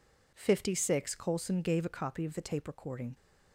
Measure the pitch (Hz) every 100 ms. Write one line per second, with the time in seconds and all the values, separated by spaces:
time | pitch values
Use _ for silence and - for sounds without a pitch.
0 | _ _ _ - - 190 - 185 - 147
1 | - - - 170 - 185 175 165 165 -
2 | 139 - 160 156 - 151 - - 143 123
3 | 120 127 _ _ _